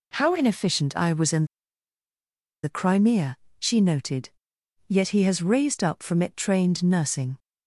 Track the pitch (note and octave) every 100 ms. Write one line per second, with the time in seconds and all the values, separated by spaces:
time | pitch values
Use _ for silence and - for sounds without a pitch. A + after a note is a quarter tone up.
0 | _ - D4 F4 B3+ - F#3+ - C#3+ E3+
1 | E3+ D#3+ D#3+ D#3+ D#3 _ _ _ _ _
2 | _ _ _ _ _ _ D3 - F#3 G3
3 | G#3+ A3+ C#3 B2+ - _ - A#3 F#3+ D3
4 | - C3 - _ _ _ _ _ _ G3
5 | F#3+ G#3 F#3+ F3 E3+ B3+ C#4+ - E3+ -
6 | - E3+ F3 - - F#3+ F3+ F3 F3+ F3+
7 | D3 - C3 C3+ _ _